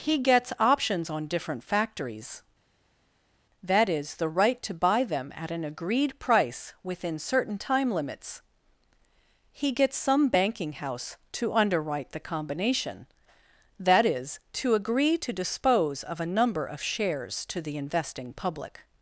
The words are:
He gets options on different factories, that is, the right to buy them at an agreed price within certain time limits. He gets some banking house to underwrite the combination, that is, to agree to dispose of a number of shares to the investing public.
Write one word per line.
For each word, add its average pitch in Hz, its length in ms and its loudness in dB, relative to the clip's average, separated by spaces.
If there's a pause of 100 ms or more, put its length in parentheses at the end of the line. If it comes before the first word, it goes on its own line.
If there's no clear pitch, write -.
He 311 160 2
gets 254 420 4
options 220 520 2
on 156 160 -4
different 156 360 -4
factories, 135 800 -4 (1200)
that 196 240 4
is, 151 280 -2
the 160 120 -2
right 196 340 2
to 185 120 -8
buy 190 320 2
them 143 280 -4
at 160 160 -8
an 170 140 -2
agreed 202 560 -2
price 196 540 0 (100)
within 175 340 -4
certain 208 400 -2
time 262 320 0
limits. 151 520 -4 (1120)
He 285 180 0
gets 269 240 2
some 277 320 4
banking 185 460 0
house 135 420 -8 (160)
to - 220 -2
underwrite 156 580 2
the 156 80 -8
combination, 156 840 -4 (760)
that 185 260 6
is, 131 340 -2 (140)
to 247 200 0
agree 254 460 2
to 247 160 -6
dispose 196 680 2
of 165 180 -8
a 170 100 -2
number 202 340 2
of - 160 -10
shares 151 680 -4
to - 120 -6
the 151 160 -6
investing 143 560 -4
public. 160 480 -8 (220)